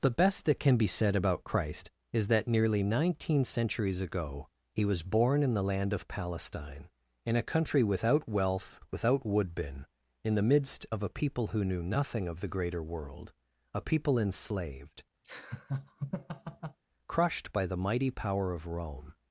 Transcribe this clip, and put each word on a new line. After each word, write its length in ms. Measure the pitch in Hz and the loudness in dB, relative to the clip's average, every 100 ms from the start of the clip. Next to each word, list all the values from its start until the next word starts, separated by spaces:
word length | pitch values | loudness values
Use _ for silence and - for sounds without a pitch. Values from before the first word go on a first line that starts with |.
The 100 | 135 | 0
best 340 | 120 190 - | 4 2 4
that 140 | - - | 0 2
can 180 | 139 123 | 4 4
be 100 | 104 | 4
said 280 | - 107 | 4 4
about 280 | 98 95 87 | 4 2 0
Christ 480 | - 104 78 - - _ _ | 0 -2 -2 -6 -10 _ _
is 160 | 117 104 | -2 2
that 200 | 110 117 | 2 4
nearly 340 | 113 110 104 | 2 4 2
nineteen 640 | 101 113 175 - - 147 | 2 2 2 0 0 2
centuries 560 | 127 - 117 - 101 92 | 2 2 0 0 0 0
ago 460 | 92 92 76 71 - _ _ | -2 -2 -4 -6 -10 _ _
he 100 | - | -2
was 200 | 104 90 | 0 0
born 400 | 85 110 120 147 | 0 2 4 4
in 100 | 139 | 2
the 80 | 110 | 2
land 320 | 98 98 98 | 0 0 0
of 140 | 98 - | -2 -4
Palestine 800 | - 90 85 - 78 73 71 71 _ _ _ | -6 -4 -4 -6 -8 -10 -12 -14 _ _ _
in 120 | - | 0
a 80 | 117 | 0
country 400 | 120 160 160 147 | 2 -2 2 2
without 440 | 107 98 113 143 - | 2 2 2 0 0
wealth, 540 | 101 95 92 - - - | 0 0 0 -6 -18 -12
without 380 | - 117 135 | -2 0 0
woodbin, 640 | 113 101 95 85 73 67 69 _ _ _ | 2 0 0 -4 -6 -8 -14 _ _ _
in 120 | 110 | 0
the 140 | 104 110 | 2 4
midst 380 | 147 139 - - | 4 2 -6 -6
of 120 | 107 | -4
a 60 | 98 | -4
people 380 | - - - 107 | -2 -2 -2 -2
who 180 | 107 | 0
knew 180 | 95 90 | 0 -2
nothing 460 | 85 104 143 113 90 | 0 -2 0 -2 -4
of 120 | 82 | -4
the 140 | 95 | -4
greater 280 | 95 87 85 | -2 -2 -2
world 500 | 80 85 73 73 76 _ _ _ _ | -4 -6 -8 -12 -16 _ _ _ _
a 80 | 104 | -8
people 380 | - 156 151 123 | -2 -2 2 2
enslaved, 840 | 101 92 - 101 82 67 71 - _ _ - - - - - 135 - _ 139 165 - 160 - - 156 _ _ _ - | 2 0 -2 -4 -4 -10 -16 -20 _ _ -18 -18 -12 -14 -8 -8 -8 _ -8 -8 -10 -14 -14 -14 -16 _ _ _ -4
crushed 420 | - 170 - - | 2 2 0 -4
by 160 | 104 90 | -2 0
the 160 | 90 | 0
mighty 280 | 92 120 135 | 0 0 -2
power 420 | - 104 98 92 | -2 -2 0 0
of 140 | 87 85 | -4 -4
Rome. 500 | 85 82 69 69 - _ | -6 -6 -8 -14 -20 _